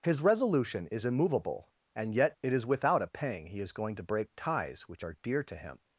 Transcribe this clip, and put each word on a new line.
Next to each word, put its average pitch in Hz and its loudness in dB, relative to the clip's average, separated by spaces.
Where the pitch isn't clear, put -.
His 151 2
resolution 170 4
is 110 -4
immovable, 123 0
and 110 -4
yet 139 4
it 127 0
is 123 0
without 139 2
a - -4
pang 95 -6
he 98 -8
is 98 -6
going 107 -4
to 101 -8
break 107 -2
ties 98 -4
which 87 -10
are 85 -8
dear 135 -2
to 95 -10
him. 76 -12